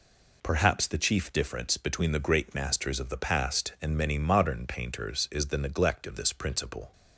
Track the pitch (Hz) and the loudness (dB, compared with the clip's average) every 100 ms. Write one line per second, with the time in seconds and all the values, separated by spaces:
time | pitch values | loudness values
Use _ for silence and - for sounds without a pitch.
0 | _ _ - _ - 80 95 - - 85 | _ _ -20 _ 0 6 6 4 0 0
1 | - 104 - 78 69 60 60 - - - | 2 2 2 -2 -2 -4 -4 -2 -2 0
2 | 82 76 71 80 - 69 69 - 69 67 | 0 0 2 0 0 -6 -2 -2 -2 -4
3 | 67 69 - 78 67 - - - 78 78 | -6 -6 0 0 2 -2 -4 -6 -2 0
4 | 78 73 76 98 85 60 62 - 60 60 | 2 0 4 4 4 0 -8 -8 -8 -6
5 | 53 - - 73 69 73 69 67 87 - | -6 -4 -4 -2 -2 0 -2 2 2 2
6 | - - - - 76 - - 53 50 _ | -10 -2 -4 -2 -2 -2 -4 -10 -12 _
7 | _ | _